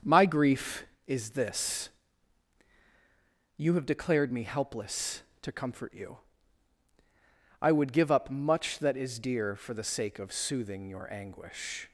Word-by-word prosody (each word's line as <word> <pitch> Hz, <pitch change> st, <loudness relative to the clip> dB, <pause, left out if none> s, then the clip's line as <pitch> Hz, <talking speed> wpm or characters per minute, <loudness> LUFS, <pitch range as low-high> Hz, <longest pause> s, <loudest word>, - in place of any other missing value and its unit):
My 190 Hz, -, +10 dB
grief 145 Hz, -5 st, +2 dB, 0.2 s
is 120 Hz, -5 st, -3 dB
this -, -, -1 dB, 1.7 s
you 165 Hz, +3 st, +3 dB
have 175 Hz, -6 st, 0 dB
declared 145 Hz, -2 st, +2 dB
me 120 Hz, -2 st, -3 dB
helpless 110 Hz, -3 st, -3 dB, 0.2 s
to -, -, -7 dB
comfort -, -, -7 dB
you. -, -, -13 dB, 1.4 s
I 155 Hz, -, +6 dB
would 145 Hz, -4 st, +3 dB
give 165 Hz, +2 st, +5 dB
up 145 Hz, -, +4 dB
much 155 Hz, +4 st, +1 dB
that 140 Hz, -3 st, +1 dB
is 130 Hz, -3 st, -5 dB
dear 110 Hz, -4 st, -2 dB
for 120 Hz, +4 st, -9 dB
the 110 Hz, -1 st, -7 dB
sake 105 Hz, 0 st, -2 dB
of 100 Hz, -1 st, -10 dB
soothing 100 Hz, -8 st, -3 dB
your 95 Hz, -1 st, -11 dB
anguish." 100 Hz, -3 st, -9 dB
130 Hz, 135 wpm, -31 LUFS, 110-150 Hz, 1.7 s, My